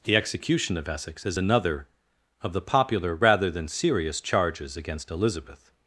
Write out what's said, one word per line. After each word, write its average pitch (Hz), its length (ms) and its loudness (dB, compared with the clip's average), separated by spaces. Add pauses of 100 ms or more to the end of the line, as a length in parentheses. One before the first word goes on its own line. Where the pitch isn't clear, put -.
The 104 120 2
execution 107 600 0
of 78 120 -6
Essex 80 380 -8
is 87 100 -2
another 92 500 2 (560)
of 90 120 -4
the 95 80 0
popular 95 540 0
rather 98 360 6
than 82 160 -6
serious 87 540 -2
charges 82 560 -2
against 80 340 -8
Elizabeth. 85 600 -4 (140)